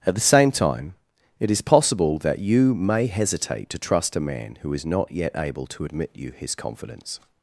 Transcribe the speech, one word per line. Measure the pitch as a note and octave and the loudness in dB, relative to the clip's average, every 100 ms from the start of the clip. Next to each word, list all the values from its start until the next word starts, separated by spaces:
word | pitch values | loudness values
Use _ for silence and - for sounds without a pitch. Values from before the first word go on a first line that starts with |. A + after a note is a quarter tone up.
At | F#2 | 0
the | F#2+ | 0
same | - C#3 C#3 | 6 8 6
time, | - E2 A#1+ D2 - _ _ _ _ | 4 0 0 -10 -16 _ _ _ _
it | G#2+ | 0
is | G#2 | 0
possible | - D3+ - A2 D#2 D#2 | 6 4 4 2 0 2
that | D#2 - | -2 -2
you | G2 A#2+ C3 | 2 4 4
may | A2+ F#2+ A2 A#2+ | 2 0 0 -2
hesitate | F#2+ G#2 F2 - A1 - | 0 -2 -2 -4 -6 -6
to | - | -10
trust | - F2 - | 0 0 2
a | - | -4
man | D2 B1+ A1 A#1 | -4 -6 -10 -10
who | D2+ | -6
is | C#2+ | -4
not | D#2+ F#2 - | -2 -2 -2
yet | F2 E2 | -2 -4
able | - D2+ C2 C2 | -2 -6 -6 -10
to | - | -8
admit | D2+ D2+ D#2+ | -8 -6 -8
you | - C2 | -8 -12
his | B1 C#2+ | -10 -10
confidence. | - A1+ A1 - G#1+ - - _ _ | -8 -8 -10 -14 -14 -14 -16 _ _